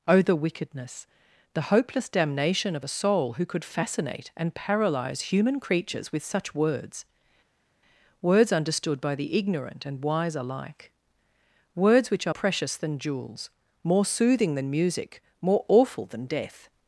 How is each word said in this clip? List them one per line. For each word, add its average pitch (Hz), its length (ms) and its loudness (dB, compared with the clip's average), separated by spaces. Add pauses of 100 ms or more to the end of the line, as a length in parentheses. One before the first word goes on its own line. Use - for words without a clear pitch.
Oh 185 160 8
the 185 120 2
wickedness, 147 680 -8 (480)
the - 160 -4
hopeless 240 400 2
damnation 160 680 0
of 143 100 -6
a 143 40 -10
soul 175 460 0
who 160 120 -2
could - 200 -6
fascinate - 720 -6
and 170 180 -4
paralyze 147 760 -2
human 233 300 2
creatures - 540 -4
with 151 100 -4
such - 320 -6
words, 147 500 -2 (1160)
words 202 320 6
understood 156 480 0
by 143 140 -2
the 143 220 -4
ignorant 170 480 -4
and 139 180 -8
wise 160 320 -2
alike, 135 580 -10 (840)
words 220 340 4
which 202 160 -2
are 165 100 0
precious - 460 -2
than 151 220 -4
jewels, 123 520 -8 (340)
more 185 200 4
soothing 233 500 2
than 139 160 -2
music, 165 520 -2 (180)
more 190 280 2
awful 233 380 4
than 120 180 -8
death! 131 460 -8 (160)